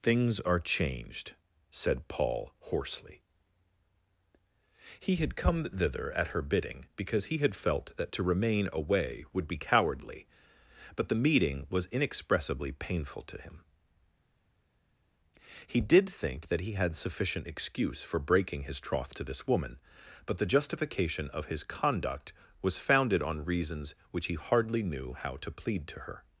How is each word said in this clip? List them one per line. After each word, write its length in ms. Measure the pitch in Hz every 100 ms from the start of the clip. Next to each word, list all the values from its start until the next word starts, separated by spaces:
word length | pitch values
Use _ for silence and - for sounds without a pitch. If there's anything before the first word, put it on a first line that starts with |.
"Things 360 | - 120 120 101
are 200 | 90 87
changed," 760 | - - 73 62 50 - - - _ _ _
said 380 | - - 64 -
Paul 480 | - 62 58 52 _
hoarsely. 640 | - 80 65 - - - _ _ _ _ _ _ _ _ _ _ _ _ _ _ _ _ - -
He 180 | - 180
had 180 | 160
come 300 | - 180 170
thither 460 | 156 95 80 - 69
at 160 | - 80
her 120 | 85
bidding 460 | 71 95 60 64 -
because 300 | - 98 110
he 120 | - 156
had 180 | 143
felt 400 | - - 71 - -
that 140 | -
to 100 | -
remain 440 | 90 90 113 104 101
away 520 | 80 76 98 65 57 -
would 160 | 95 76
be 100 |
cowardly, 720 | - - 123 85 64 53 - - _ _ - - - -
but 140 | - 90
the 100 | 113
meeting 480 | 143 143 80 69 65
was 180 | 92 90
inexpressibly 840 | 127 147 - - 78 - 69 71
painful 520 | 69 - 87 69 -
to 180 | - -
him. 240 | - 78 _ _ _ _ _ _ _ _ _ _ _ _ _ _ _ _ _ - - - -
He 140 | 123
did 260 | 104 175 190
think 400 | - 73 65 -
that 140 | 82
he 100 | 95
had 240 | 98 90 82
sufficient 520 | 92 - 98 - 78
excuse 560 | 80 - - 90 -
for 160 | - 82
breaking 440 | 73 92 95 73
his 160 | 69 71
troth 360 | - 69 62 -
to 80 |
this 240 | 67 - -
woman, 320 | 123 62 - _ - - - -
but 100 | 98
the 140 | 101
justification 800 | 139 - 160 151 - 85 - 73
of 160 | 78 -
his 180 | 78
conduct 680 | - - 147 110 67 69 - - - -
was 160 | 95 -
founded 460 | - 135 127 92
on 220 | 73 78 78
reasons 500 | 87 80 76 71 - _
which 160 | 87 -
he 80 | 82
hardly 480 | - 120 113 117
knew 300 | 98 71 64
how 220 | 65 69 64
to 120 | -
plead 380 | - - 98 73
to 140 | -
her. 240 | - 90 _ _